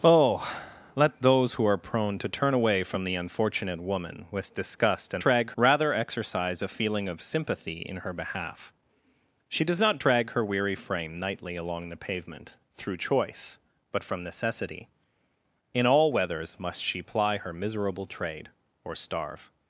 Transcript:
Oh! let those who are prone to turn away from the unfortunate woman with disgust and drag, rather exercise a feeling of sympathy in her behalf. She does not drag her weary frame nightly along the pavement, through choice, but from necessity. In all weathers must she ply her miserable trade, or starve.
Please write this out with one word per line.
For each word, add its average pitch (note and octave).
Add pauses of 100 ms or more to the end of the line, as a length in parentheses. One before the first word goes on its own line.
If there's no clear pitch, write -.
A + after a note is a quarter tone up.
Oh! D3 (440)
let D3
those B2+
who A2
are G2+
prone G#2
to G2
turn C#3
away G#2+
from F#2+
the F#2
unfortunate F2+
woman F2
with G2
disgust -
and F2+
drag, A#2+
rather C#3
exercise F#2
a G2
feeling G#2+
of E2
sympathy A2
in F#2
her F2+
behalf. E2+ (760)
She -
does E3+
not G#3+
drag A#2+
her A#2
weary G2
frame E2+
nightly F2+
along E2+
the E2+
pavement, E2+ (180)
through F#2
choice, - (340)
but -
from F2+
necessity. F2+ (840)
In B2
all D3
weathers F2
must F2+
she -
ply G#2
her F2+
miserable G2
trade, E2 (340)
or E2
starve. D2+ (200)